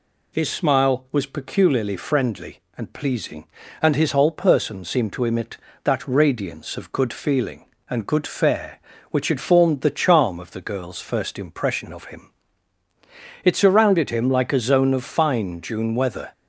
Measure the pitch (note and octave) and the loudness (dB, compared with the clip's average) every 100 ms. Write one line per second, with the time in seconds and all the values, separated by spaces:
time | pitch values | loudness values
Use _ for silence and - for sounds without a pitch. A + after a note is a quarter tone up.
0 | _ _ _ - D#3 - D#3+ C3+ C3+ C3 | _ _ _ -4 -4 -2 2 4 2 0
1 | _ D3 - - - - F#3 B2+ G#2 F#2+ | _ -4 -2 -8 -4 2 4 2 -2 -6
2 | - D3 B2 G2+ D#2+ - _ - G#2+ - | 0 0 0 -2 -10 -14 _ -12 -10 -6
3 | C#3 A#2+ - D#2 - - - - D#3 C#3 | -4 -4 -6 -12 -14 -20 -20 -2 0 2
4 | D#3 C#3 D3 - F#3+ C#3+ - G2 F2+ B2+ | 0 2 2 2 2 2 2 -10 -4 -2
5 | A2 - A#2+ A#2 A2+ - - _ - C3 | -2 -2 0 0 -4 -12 -20 _ 0 0
6 | - C3 D3+ A#2 F#2 D#2 - - G2 - | 0 2 2 0 -8 -10 -10 -10 -6 -2
7 | B2+ - D3+ C3+ F#2+ C#2+ _ _ _ B2 | -2 -2 -2 0 -2 -8 _ _ _ -6
8 | G#2 D#3 D3 - D3+ G2+ D#2 - _ - | -2 -4 -4 0 0 0 -8 -18 _ -20
9 | _ D3 - C#3+ - F3 E3+ C#3+ D3 - | _ -4 -2 -4 4 4 6 2 -2 0
10 | - E3+ A2+ F2 F#2 F#2+ - G2+ F2 - | 4 4 4 -2 -10 -10 -8 -8 -8 -12
11 | - A2+ - - F2+ - - - G2 F2 | -6 -4 -4 -8 -10 -4 -4 -4 -8 -14
12 | - D#2 - _ _ _ _ _ _ _ | -14 -18 -20 _ _ _ _ _ _ _
13 | _ - - - F#3 - G3 G3 A3 F3+ | _ -20 -20 -2 -2 4 4 6 4 4
14 | C#3+ A#2 B2+ C3 C3 C3+ A2+ C3+ C3+ C3 | 2 0 2 0 0 -2 2 4 4 0
15 | - - D#3 B2 F#2+ E2+ - A2 A2+ A2+ | -2 0 0 0 -2 -6 -6 -4 -2 0
16 | C3 E2 C#2+ _ | -2 -4 -12 _